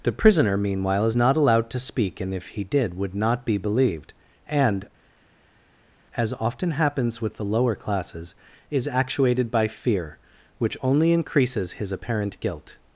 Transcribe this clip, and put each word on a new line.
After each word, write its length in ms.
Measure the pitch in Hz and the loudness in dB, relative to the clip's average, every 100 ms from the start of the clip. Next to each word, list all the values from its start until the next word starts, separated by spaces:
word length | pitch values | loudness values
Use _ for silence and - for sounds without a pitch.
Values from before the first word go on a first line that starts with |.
The 80 | - | -2
prisoner 460 | 113 214 180 110 98 | 6 6 6 2 2
meanwhile 480 | 101 95 95 98 | 0 -2 0 2
is 120 | 113 | 2
not 200 | 120 123 | 2 2
allowed 340 | 143 139 113 113 | 4 4 4 0
to 80 | 131 | -6
speak, 420 | - - 98 - | -4 -2 -2 -2
and 120 | 95 | -6
if 160 | 95 - | -6 -8
he 140 | - | -10
did 300 | 95 143 104 | -2 0 0
would 200 | 87 98 | -4 -4
not 320 | 98 110 123 | -2 -2 -2
be 120 | 123 104 | -2 -2
believed, 560 | 101 110 127 80 - _ _ _ - | 0 0 0 -2 -12 _ _ _ -6
and, 400 | 147 127 98 - _ _ _ _ _ _ _ _ _ _ _ _ - | 0 0 0 -6 _ _ _ _ _ _ _ _ _ _ _ _ -2
as 160 | 113 | -2
often 360 | 120 113 - 180 | 0 -4 -2 -4
happens 500 | 143 151 - 120 - | 0 0 0 -2 -2
with 160 | 110 - | -6 -4
the 80 | |
lower 300 | 104 110 127 | -2 2 2
classes, 600 | 101 - 98 87 85 85 - - - _ | 0 -2 -2 -2 -10 -12 -16 -20 -20 _
is 160 | 143 131 | -4 0
actuated 640 | 127 127 - 131 123 120 | -2 -2 0 2 2 0
by 160 | 117 110 | 0 0
fear, 500 | - 127 98 78 - _ _ _ _ | -2 -2 0 -2 -12 _ _ _ _
which 200 | 110 - | -4 -2
only 300 | 131 143 165 | 0 2 4
increases 600 | 170 160 147 127 110 90 | 2 2 0 0 -2 -4
his 180 | - 98 | -6 -6
apparent 480 | 95 - 113 101 - | -6 -2 -2 -2 -4
guilt. 380 | 104 78 - - _ | -6 -6 -12 -20 _